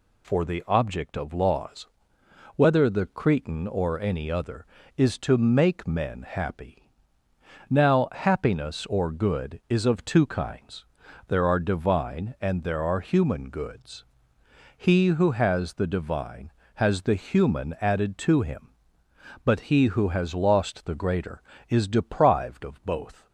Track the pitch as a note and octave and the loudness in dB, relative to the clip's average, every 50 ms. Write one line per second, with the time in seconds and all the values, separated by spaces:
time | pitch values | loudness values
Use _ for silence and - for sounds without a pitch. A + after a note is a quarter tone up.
0 | _ _ _ _ _ - G2+ F2 E2+ E2 F2 E2+ - - G2+ A2 - G#2+ F2+ F2+ | _ _ _ _ _ -2 -2 -2 0 -2 -4 -6 -2 2 2 2 2 0 -4 -6
1 | D2 _ - D2 D2 D#2 F2 F2 F#2 F#2+ E2 C2 - - - - - _ _ _ | -6 _ -8 -8 -8 -6 -2 0 2 2 2 0 -4 -12 -16 -18 -20 _ _ _
2 | _ _ _ _ _ _ _ - - - - - C#3 D#3+ D#3+ D#3+ D3 A#2 G2 G#2 | _ _ _ _ _ _ _ -20 -20 -14 0 4 4 4 6 4 2 2 2 -2
3 | F#2+ - _ - - D#3 D3+ C3+ _ - E2 D#2 E2+ G#2 - G2 F2+ E2+ E2 E2 | -4 -4 _ -2 0 2 2 2 _ -6 -6 -6 -6 -4 -4 -2 -2 -2 -2 -2
4 | G#2 G#2 F#2+ D#2+ D#2 D#2 E2 F2+ E2+ - - - - _ - - - - _ - | -2 -2 -2 -2 -4 -4 -4 -4 -4 -6 -12 -16 -18 _ -20 -20 -20 -14 _ 0
5 | C3+ B2 - - - - C3 A#2+ A#2 A#2 A#2+ C3+ D#3+ F#3 F3+ - - - E2 E2+ | 0 0 0 -4 0 2 2 4 4 4 4 4 4 2 0 -2 -6 -4 -4 -2
6 | D#2 B1+ A#1+ B1+ B1+ - - - E2 C2+ - - C#2+ C2+ _ _ _ _ _ _ | -4 -6 -8 -12 -14 -10 -6 -6 -6 -6 -8 -12 -20 -20 _ _ _ _ _ _
7 | _ _ _ _ _ _ _ _ _ - - - - _ C3 C#3+ D3 C#3+ C3+ C3 | _ _ _ _ _ _ _ _ _ -20 -20 -20 -4 _ 2 4 4 6 4 2
8 | B2 - - - - F#3+ F#3+ - - B2+ G2 D#2 D2 D2+ - - - - G2+ G2 | 0 -2 -6 -2 0 0 0 2 0 0 0 0 -4 -8 -8 -10 -8 -4 -2 0
9 | F2 E2 D#2+ D#2+ A2 G2+ E2 C2+ C2 C#2 D#2 - _ _ A#2+ A2+ G2+ B2 A#2 - | 0 -2 -2 -2 0 0 0 -2 -6 -10 -14 -18 _ _ -2 0 2 0 0 0
10 | - - - E3+ D3 - - - C#2+ - - - _ - - - _ _ _ _ | -4 2 4 4 4 4 -2 -6 -6 -6 -10 -16 _ -20 -20 -20 _ _ _ _
11 | _ - - - - - G2 F#2 F2+ F2 F2+ F2+ E2+ G2+ G2 E2 D#2 G2 F#2+ F2 | _ -20 -20 -20 -6 -2 0 2 2 4 2 2 2 0 -2 0 2 0 0 0
12 | - - - D#2 G2 A2+ C3 _ - G2 F#2 F2+ D#2 F2 D#2+ D#2 D#2 E2 F#2 F#2+ | -2 -6 -8 -8 -10 -10 -8 _ -4 -2 -2 -2 -4 -4 -4 -2 -2 -2 -2 -4
13 | - - - F#3 F#3+ C#3+ F#2+ C#2+ C2 C2 C#2 D#2 - - - - _ - - - | -2 0 2 2 2 2 -2 -4 -8 -10 -8 -8 -8 -8 -10 -16 _ -20 -20 -20
14 | _ _ _ _ _ _ _ _ _ _ _ - - - _ _ - F3+ F3+ F3+ | _ _ _ _ _ _ _ _ _ _ _ -20 -20 -20 _ _ 0 2 4 4
15 | F#3 F#3 E3 D3+ F3+ E3+ A#2+ A2 B2 G2 F2+ F2+ F2+ E2+ - - G2+ E2+ F2+ F#2 | 4 2 2 2 2 0 2 2 2 2 2 0 -2 -4 -4 -4 -2 -2 -2 -4
16 | D#2+ D2+ E2 D2 B1+ A#1+ - - - - _ _ _ _ _ - A2+ G#2 G2+ F#2 | -2 -2 -4 -4 -4 -8 -14 -16 -18 -20 _ _ _ _ _ 0 2 2 2 0
17 | - - G#2+ F#2+ - - - F#3+ F#3+ C#3 F2 C2 C2+ D2+ D#2+ - G#2 G2+ G2+ G2 | 0 0 -2 -2 -2 0 2 2 4 4 2 -2 -4 -8 -8 -4 -2 0 0 0
18 | G#2 G2+ G2 - - - E3 C#3+ G#2 D2+ C#2 - - _ _ _ _ _ _ _ | -2 -4 -4 -4 0 2 2 2 2 -2 -6 -10 -14 _ _ _ _ _ _ _
19 | _ _ _ _ - - - - _ B2 A2+ - - - D3 C#3+ C3+ A#2 F#2 A#2 | _ _ _ _ -20 -20 -20 -2 _ 0 0 0 0 2 4 4 4 4 2 2
20 | G#2 F#2 F2 F#2+ F2 E2 E2+ F2+ F#2 G2+ G#2 G2+ F#2 - - - - - D#2+ C#2+ | 0 0 0 -2 -4 -2 -2 0 2 4 4 4 2 -2 -12 -12 -8 -8 -6 -4
21 | F#2 F2+ F2+ F2+ - - - - _ _ - - - _ A#2 A#2+ G#2+ G2 G#2 A2+ | -2 -2 -2 -2 -4 -8 -14 -16 _ _ -20 -20 -6 _ 0 0 0 2 0 0
22 | - _ - - D#3 C#3 F2+ C2 B1+ B1+ B1 - - C#2+ D2 _ _ G2+ E2+ D#2 | 0 _ 0 4 4 4 4 4 -2 -10 -12 -12 -14 -14 -14 _ _ -4 -4 -4
23 | - - - - _ _ | -6 -12 -18 -20 _ _